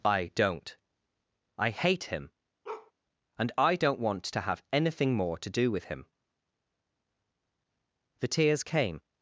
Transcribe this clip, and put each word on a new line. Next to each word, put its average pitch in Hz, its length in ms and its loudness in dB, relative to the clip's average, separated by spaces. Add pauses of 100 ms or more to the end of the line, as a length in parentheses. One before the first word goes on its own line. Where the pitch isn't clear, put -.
"I 95 300 2
don't. 95 440 0 (800)
I 110 120 2
hate 180 360 0
him. 73 260 -8 (1040)
And 117 200 -2
I 156 180 4
don't 139 240 0
want 104 240 -2
to - 180 -4
have 95 300 -2
anything 147 440 2
more 87 240 0
to - 100 -10
do 120 220 2
with 92 140 -4
him." 67 200 -8 (2250)
The - 80 -2
tears 151 360 2
came. 104 400 -2 (220)